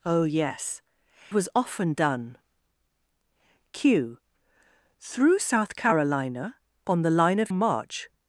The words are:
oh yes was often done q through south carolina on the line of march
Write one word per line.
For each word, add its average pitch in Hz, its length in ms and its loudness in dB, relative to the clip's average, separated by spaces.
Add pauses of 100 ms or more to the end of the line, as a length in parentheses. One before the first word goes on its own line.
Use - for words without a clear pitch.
oh 165 180 2
yes 156 580 -4 (500)
was 196 220 0
often 202 400 -2
done 123 440 -2 (1300)
q 139 460 2 (840)
through 320 380 2
south 220 380 -2
carolina 143 800 0 (300)
on 170 160 2
the 165 80 2
line 170 300 4
of 214 120 -2
march 185 600 -4 (180)